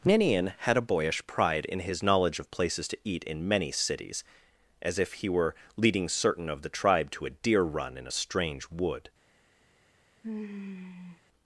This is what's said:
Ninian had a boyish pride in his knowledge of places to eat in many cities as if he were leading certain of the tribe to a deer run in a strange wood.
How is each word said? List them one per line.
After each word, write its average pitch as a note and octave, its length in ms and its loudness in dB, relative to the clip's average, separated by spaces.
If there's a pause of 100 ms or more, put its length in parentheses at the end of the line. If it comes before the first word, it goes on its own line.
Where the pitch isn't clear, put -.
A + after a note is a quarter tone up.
Ninian D3+ 560 4
had A#2+ 180 2
a A#2+ 100 0
boyish D#2+ 400 0
pride D#2+ 380 0
in F#2 160 -6
his F2+ 200 -4
knowledge F#2 380 4
of - 100 -12
places E2+ 380 -2
to - 160 -6
eat F2+ 220 -4
in D#2+ 220 -4
many F#2+ 240 2
cities - 520 -4 (580)
as F2 160 -2
if F#2 160 0
he - 160 -4
were E2+ 240 2 (240)
leading G2+ 320 4
certain F2 400 0
of D2 140 -8
the D#2 60 -8
tribe E2+ 420 4
to - 160 -8
a - 20 -6
deer G2+ 320 2
run D2 360 -2
in B1 100 -14
a B1+ 60 -10
strange D#2 600 -4
wood. E2 380 -4 (2250)